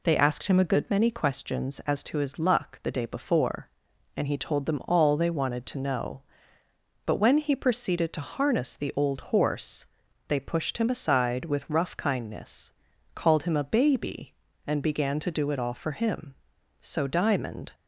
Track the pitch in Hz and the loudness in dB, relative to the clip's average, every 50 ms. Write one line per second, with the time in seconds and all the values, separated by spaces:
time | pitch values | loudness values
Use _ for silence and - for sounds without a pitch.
0 | _ 175 160 - - 151 - - - - 185 180 185 - - 147 - - 196 196 | _ 2 2 4 4 2 2 0 0 2 4 4 4 4 2 0 2 2 0 2
1 | 220 233 226 - - 143 131 - - - 135 127 127 131 139 - - - 147 139 | 2 0 0 0 0 0 0 -2 -6 -4 -4 -2 -2 -4 -6 -4 -2 -2 -2 -2
2 | - - - 151 143 135 - - 160 185 175 - - - - - - 131 135 135 | -4 -4 -2 -2 -2 -2 -2 -2 0 2 2 2 0 -4 -20 -6 -6 -4 -2 -2
3 | 117 - - - - - 170 160 131 - - - - _ _ _ _ _ _ _ | -4 -4 -6 -10 -2 0 2 2 2 0 -2 -6 -10 _ _ _ _ _ _ _
4 | _ _ _ - 147 135 147 131 - - 156 143 139 156 151 - - - 180 175 | _ _ _ -4 -2 -2 -2 -2 -2 0 0 0 0 0 -2 -2 -2 2 4 4
5 | 156 147 147 147 170 170 170 151 135 131 123 127 131 - - 139 135 139 135 120 | 6 4 4 2 2 0 0 0 -2 -2 -2 -4 -6 -6 -6 -4 -2 -2 -2 -2
6 | - - - 135 _ _ _ _ _ _ _ _ _ _ _ _ _ _ _ _ | -4 -6 -8 -10 _ _ _ _ _ _ _ _ _ _ _ _ _ _ _ _
7 | _ - 147 - 202 233 277 302 302 - 277 269 - 262 226 - - - 180 165 | _ -2 0 4 4 4 4 4 2 0 -2 2 2 0 0 0 0 -2 0 0
8 | 165 165 - 151 135 - - - 269 294 262 151 123 - - - 151 139 - - | 0 -2 -2 -6 -8 -8 -4 -2 0 2 2 0 0 -4 -4 -4 -4 -4 0 0
9 | 147 139 139 - - - - 208 147 110 - - - - - - - _ _ _ | 0 0 0 -4 -4 0 2 4 4 2 0 -2 -4 -4 -4 -4 -8 _ _ _
10 | _ _ _ _ _ _ 151 139 - - - 165 - - - - 226 117 - - | _ _ _ _ _ _ -2 -2 0 0 -2 -2 -2 -2 -2 0 0 0 0 0
11 | - - 143 127 123 120 120 127 131 156 143 143 - - 147 160 180 - - - | 2 2 4 4 4 2 0 -2 -2 -2 -2 -2 -2 0 0 0 0 0 -6 -4
12 | - 151 131 127 117 104 107 - - - - - - - _ _ _ _ _ _ | -2 -2 -2 -2 -4 -6 -10 -10 -10 -10 -10 -10 -12 -12 _ _ _ _ _ _
13 | _ _ _ - - 170 156 151 - 175 160 147 139 - - 220 277 302 - 160 | _ _ _ 0 4 4 4 4 4 2 0 0 0 2 2 4 4 4 2 2
14 | - - - - 139 - _ _ _ _ _ _ _ - 151 147 139 156 147 - | -2 -6 -8 -8 -12 -16 _ _ _ _ _ _ _ -2 -2 0 0 0 0 0
15 | 143 139 143 151 - 180 156 156 147 143 147 131 120 120 123 - - 156 139 - | 0 0 0 -2 -2 -2 -2 -2 -2 0 -2 -2 -2 -4 -4 -4 -6 -6 -4 -2
16 | 233 226 165 - - 139 - _ _ _ _ _ _ _ _ _ - - - - | -2 -2 -2 -4 -8 -16 -18 _ _ _ _ _ _ _ _ _ -8 -4 -2 -2
17 | 139 135 135 170 196 220 214 - - - - - 143 - - _ _ | -2 0 0 2 2 4 2 2 0 -4 -6 -8 -10 -12 -14 _ _